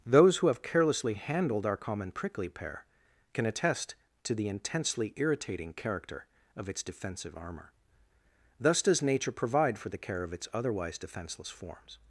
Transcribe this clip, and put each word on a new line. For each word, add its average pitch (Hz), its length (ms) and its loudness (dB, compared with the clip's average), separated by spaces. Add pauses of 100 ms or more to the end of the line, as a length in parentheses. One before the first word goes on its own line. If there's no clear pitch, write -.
Those 160 320 8
who 180 100 4
have 131 160 0
carelessly 156 500 2
handled 117 520 0
our 101 120 0
common 101 340 -4
Prickly - 380 -4
Pear - 360 -10 (480)
can 120 120 0
attest - 500 0 (280)
to - 100 -2
the 107 140 0
intensely 107 680 -2
irritating 98 580 -2
character - 520 -6 (300)
of 95 120 -8
its 95 160 -6
defensive 90 540 -8
armor. 85 340 -12 (880)
Thus 156 220 4
does 185 200 4
nature 135 300 2
provide 127 460 2
for - 120 -8
the 98 80 -6
care 90 260 -4
of 85 100 -6
its 87 200 -10
otherwise 104 440 -2
defenseless - 520 -10
forms. - 500 -14 (100)